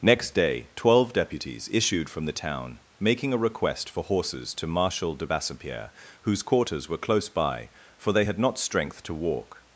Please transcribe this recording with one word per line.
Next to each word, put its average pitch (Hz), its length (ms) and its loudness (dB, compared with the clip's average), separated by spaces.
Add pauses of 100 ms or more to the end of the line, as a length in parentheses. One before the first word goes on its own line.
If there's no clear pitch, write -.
Next 117 280 6
day, 69 440 2
twelve 117 380 6
deputies - 580 -4
issued 92 380 0
from 78 160 -6
the 76 60 -2
town, 64 480 -8 (200)
making 123 340 2
a 113 100 0
request 92 440 0
for - 160 -6
horses 82 520 -2
to - 100 -6
Marshal 87 480 0
de 76 140 -6
Bassompierre, 67 680 -6 (300)
whose 104 200 0
quarters 113 480 0
were 82 80 -2
close 107 320 0
by, 64 400 -2 (280)
for - 160 -2
they 104 100 4
had 104 160 0
not 127 220 0
strength - 440 -2
to 85 120 -6
walk. 78 480 -4 (120)